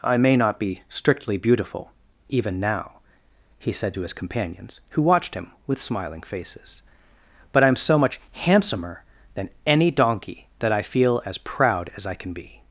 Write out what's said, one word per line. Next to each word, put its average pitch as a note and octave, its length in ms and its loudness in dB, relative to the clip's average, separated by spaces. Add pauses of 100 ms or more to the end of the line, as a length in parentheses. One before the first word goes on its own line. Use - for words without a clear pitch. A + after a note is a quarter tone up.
"I B2 140 2
may C3 180 4
not A2+ 240 0
be F#2+ 300 -4
strictly - 480 0
beautiful, G#2 540 0 (380)
even G2+ 300 -2
now," G2+ 420 -4 (560)
he - 140 -4
said G2 220 -4
to G2 80 -6
his E2+ 120 -6
companions, F#2 680 -8 (100)
who D#3+ 100 0
watched E3+ 340 0
him - 160 -10 (160)
with C3+ 140 -2
smiling E2 420 -6
faces; - 600 -12 (680)
"but C3+ 120 6
I'm C3+ 120 6
so D#3 240 2
much C3+ 220 0 (100)
handsomer A2 720 0 (320)
than F#2+ 140 -6 (180)
any D#3 240 4
donkey A#2 560 0 (120)
that A2 140 0
I G#2 100 0
feel B2 420 2
as F#2+ 140 -8
proud G2 580 0
as F#2+ 80 -12
I F#2 100 -6
can F2+ 180 -10
be." - 380 -14